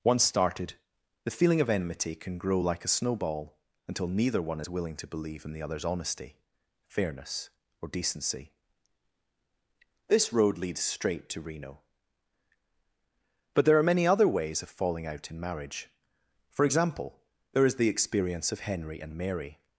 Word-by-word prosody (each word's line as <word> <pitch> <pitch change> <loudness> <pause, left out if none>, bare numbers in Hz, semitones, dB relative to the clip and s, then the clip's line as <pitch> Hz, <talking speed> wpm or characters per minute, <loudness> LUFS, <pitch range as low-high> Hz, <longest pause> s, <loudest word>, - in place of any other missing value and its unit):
Once 120 +1 +6
started, 90 -5 +2 0.5
the - - -4
feeling 170 -2 +5
of 135 - +1
enmity 85 -5 -1
can 90 +2 -9
grow 95 +1 +1
like 85 -1 -1
a - - +5
snowball 75 -11 -2 0.3
until 90 -2 -4
neither 110 +3 +1
one 80 -2 -5
is 75 - -7
willing 85 -3 -5
to - - -9
believe 80 -2 -9
in 75 - -8
the 80 0 -9
other's 75 +1 -6
honesty, 85 -1 -4 0.5
fairness, - - -4 0.3
or - - -8
decency. 90 -2 -2 1.6
This - - +5
road 105 -5 +4
leads 90 -3 -4
straight - - -1
to - - -4
Reno. 75 -3 -12 1.8
But - - +6
there 155 +1 +8
are 165 +3 +5
many 175 -1 +3
other 200 +5 +7
ways 80 0 -1
of - - -12
falling 85 -2 -3
out 75 -2 -8
in 80 +1 -11
marriage. 75 -5 -7 0.6
For 145 - +3
example, 160 +3 +1 0.3
there 135 0 +6
is 130 0 +4
the 115 -3 +4
experience 90 -4 +1
of 110 - -6
Henry 80 -6 -6
and 80 +1 -11
Mary. 85 -5 -5
90 Hz, 160 wpm, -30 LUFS, 80-115 Hz, 1.8 s, there